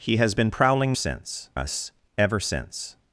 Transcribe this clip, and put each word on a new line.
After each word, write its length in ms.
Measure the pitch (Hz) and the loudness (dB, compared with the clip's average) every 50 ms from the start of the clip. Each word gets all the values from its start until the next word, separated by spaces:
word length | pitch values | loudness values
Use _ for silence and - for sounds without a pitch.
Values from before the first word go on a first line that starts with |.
"He 160 | - - 117 | 2 2 4
has 160 | 113 120 110 | 4 4 4
been 180 | 104 113 113 110 | 4 2 0 0
prowling 480 | - - 135 131 135 135 135 131 131 | 2 4 4 4 4 2 2 0 0
since 560 | - - 82 64 55 - - - - - _ _ | -2 -2 -4 -6 -6 -10 -14 -14 -14 -14 _ _
us 380 | 65 67 71 - - - - _ _ _ _ _ - | -8 -6 -6 -6 -8 -10 -12 _ _ _ _ _ 0
ever 220 | 104 98 113 101 | 2 2 2 -2
since!" 560 | - - 87 67 - - - - - - - _ _ _ | -2 -2 -4 -4 -6 -8 -12 -14 -14 -14 -16 _ _ _